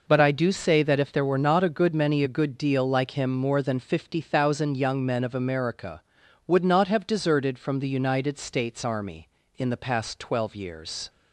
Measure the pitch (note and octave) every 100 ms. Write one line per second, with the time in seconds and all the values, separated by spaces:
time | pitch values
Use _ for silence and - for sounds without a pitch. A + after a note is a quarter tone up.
0 | _ D3+ D3 C#3 F3 G3 - D#3 D3+ C#3
1 | C#3+ D3+ C#3 C3+ D3 E3 F#3 C#3+ F3 D#3
2 | D3 D3 C#3 B2 D3+ B2 D3 C3+ C3 C3
3 | C3 C#3+ C3 C3 C3+ C#3+ C#3 B2+ - E3+
4 | - E3 - D3+ D3 D3 D3 C3+ C3+ C3+
5 | B2+ B2 B2 B2+ B2+ C3 B2 - F#2 D#2
6 | _ _ _ _ - F3+ F3+ F3+ G3 A3
7 | - G#3+ F3 D3 C3+ B2+ - C3+ C#3 C3
8 | C3 C3 C#3 C#3 - C#3 A#2 - B2 A2
9 | G2 D#2+ - _ _ _ B2+ A#2+ C3 A#2
10 | G#2+ - - B2 A2 G#2 F#2+ D#2+ E2 -
11 | - _ _